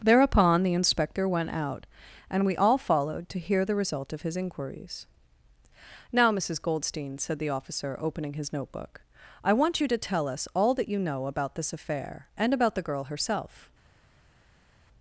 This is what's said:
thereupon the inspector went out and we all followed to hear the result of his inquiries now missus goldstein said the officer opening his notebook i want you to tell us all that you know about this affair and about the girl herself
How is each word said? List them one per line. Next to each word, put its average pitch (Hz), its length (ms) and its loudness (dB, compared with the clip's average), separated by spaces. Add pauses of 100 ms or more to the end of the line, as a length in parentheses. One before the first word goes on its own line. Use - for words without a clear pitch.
thereupon 208 600 6
the 185 100 2
inspector 180 540 2
went 170 240 -2
out 143 340 -4 (440)
and 190 160 2
we 190 120 2
all 226 220 4
followed 156 500 0
to 185 100 -6
hear 190 260 0
the 208 100 -2
result 156 380 -4
of 151 100 -10
his 165 120 -4
inquiries 180 720 -8 (1040)
now 240 200 4
missus 185 260 -2
goldstein 147 640 -4
said - 180 -4
the 151 120 -2
officer 139 500 -4
opening 151 340 -4
his 147 180 -6
notebook - 520 -8 (400)
i 196 100 4
want 311 280 2
you 285 100 0
to 240 80 0
tell 165 320 -2
us 131 260 -6
all 214 200 4
that - 140 -4
you 202 100 -2
know 139 280 -2
about 139 280 -4
this - 180 -6
affair - 640 -8
and 233 160 0
about 240 220 2
the 180 80 -2
girl 143 220 -4
herself 147 640 -6 (1300)